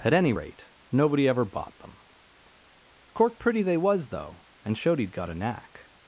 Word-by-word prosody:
At - - +3
any 165 -6 +5
rate, 110 - -6 0.2
nobody 145 +1 +4
ever 125 -2 +3
bought 100 - -10
them. - - -21 1.2
Cork 230 +1 +2
pretty 235 -3 +2
they 180 -4 +1
was 190 - +1
though, - - -11 0.2
and 110 +1 -2
showed 165 +4 +1
he'd 100 -6 -3
got 90 -2 -7
a 85 - -8
knack. 110 +8 -8
145 Hz, 180 wpm, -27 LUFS, 115-185 Hz, 1.2 s, any